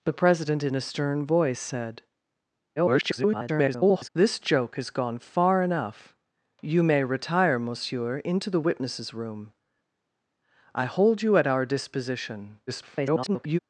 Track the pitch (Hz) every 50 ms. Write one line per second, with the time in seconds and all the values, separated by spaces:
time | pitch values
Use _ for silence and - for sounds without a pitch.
0 | _ 165 147 - 180 180 180 160 160 147 151 147 143 139 131 135 127 - - -
1 | 143 143 143 147 147 139 160 175 165 135 123 - - - 143 123 117 113 113 -
2 | _ _ _ _ _ _ _ _ _ _ _ _ _ _ _ 151 175 180 247 -
3 | - - - 120 - 208 214 104 120 - 156 151 143 135 127 120 180 202 190 180
4 | - - _ 160 190 240 - - - - 160 135 123 113 - 147 127 - _ -
5 | 127 120 117 123 - - - 175 175 185 190 190 185 180 175 160 120 104 101 -
6 | - - _ _ _ _ _ _ _ _ _ _ - 151 156 175 170 160 151 143
7 | 135 123 131 131 - - 165 180 190 170 135 120 120 120 120 - - - 135 123
8 | 117 117 127 143 - 170 175 190 - 208 180 170 147 170 170 - 139 123 - -
9 | 113 - - 113 113 113 107 107 104 107 _ _ _ _ _ _ _ _ _ _
10 | _ _ _ _ _ _ _ _ _ _ _ _ _ _ _ - 127 123 - 180
11 | 196 226 226 208 220 220 202 175 143 143 131 131 131 120 139 135 - - - 139
12 | 123 127 127 120 - - 113 104 98 98 107 _ _ - 120 - - - - -
13 | 139 131 156 - - - 196 - - 151 156 175 _